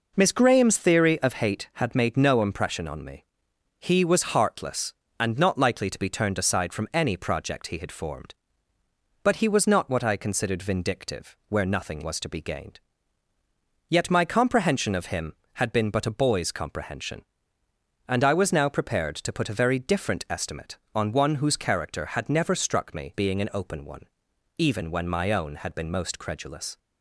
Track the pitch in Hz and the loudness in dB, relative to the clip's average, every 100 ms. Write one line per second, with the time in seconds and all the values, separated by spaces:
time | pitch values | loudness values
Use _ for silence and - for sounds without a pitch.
0 | _ - 190 - 254 262 240 - 180 165 | _ 2 2 6 6 8 6 4 4 6
1 | 160 160 131 - 110 98 - - 123 123 | 6 4 0 0 -2 -2 -8 -4 -2 2
2 | 117 135 139 123 104 - 98 - 80 76 | 2 4 4 4 2 0 -4 -4 -8 -8
3 | 69 69 _ _ _ _ _ _ - 180 | -12 -16 _ _ _ _ _ _ 0 2
4 | 175 175 - 139 104 - 71 - - _ | 4 2 2 2 0 -2 -8 -6 -8 _
5 | _ _ 117 113 175 - 127 - 98 - | _ _ -2 2 2 4 0 2 -6 -4
6 | 98 - 104 95 - 95 90 - 110 - | -6 -2 -2 0 0 0 -2 -4 -4 -2
7 | 151 90 - 82 - - - 82 80 - | 0 -2 -2 -4 -4 -10 -8 -10 -10 -8
8 | 80 67 - - _ _ _ _ _ _ | -8 -8 -14 -20 _ _ _ _ _ _
9 | _ _ 196 196 220 208 208 202 - 127 | _ _ 0 2 2 4 6 4 4 0
10 | 120 104 107 98 98 92 95 92 87 90 | 2 0 -2 -2 -2 -2 0 0 -2 -4
11 | - 67 - _ _ 104 92 98 - 78 | -8 -12 -14 _ _ 0 2 0 -2 -8
12 | 80 - 76 85 - 71 - - _ _ | -6 -6 -6 -6 -6 -8 -10 -20 _ _
13 | _ _ _ _ _ _ _ _ _ 170 | _ _ _ _ _ _ _ _ _ 0
14 | - 180 170 220 247 240 170 135 - 92 | 4 2 4 2 4 4 2 0 0 -2
15 | - 90 80 - _ - 120 120 107 107 | -2 -6 -6 -12 _ -4 0 0 2 0
16 | 117 107 135 98 82 - 76 - - 69 | -2 0 2 2 -2 -6 -8 -8 -10 -10
17 | - - _ _ _ _ _ _ _ _ | -10 -12 _ _ _ _ _ _ _ _
18 | - 123 135 165 196 165 143 - - 101 | -2 2 4 4 4 4 2 0 -2 -2
19 | 78 - - - 110 107 123 131 - 196 | -2 -6 -8 -6 -6 0 0 0 0 -2
20 | - 92 - 85 - 76 - - _ 110 | 0 -6 -4 -8 -6 -10 -14 -20 _ -2
21 | 107 127 143 147 147 - - 95 76 - | 0 2 2 2 0 -2 0 -2 -2 -6
22 | 76 - - 151 170 180 - 101 - 80 | -4 -6 -2 0 0 -2 0 -2 -2 -10
23 | 69 - 98 95 101 101 92 78 71 71 | -8 -2 0 0 -2 -4 -8 -10 -10 -16
24 | - _ _ _ _ - 160 110 80 85 | -18 _ _ _ _ -2 0 0 -4 -4
25 | 87 85 92 104 76 73 90 82 82 92 | -2 -2 0 -2 -4 -8 -8 -8 -4 -4
26 | 85 - - 78 69 73 - - _ _ | -6 -8 -10 -10 -10 -12 -12 -12 _ _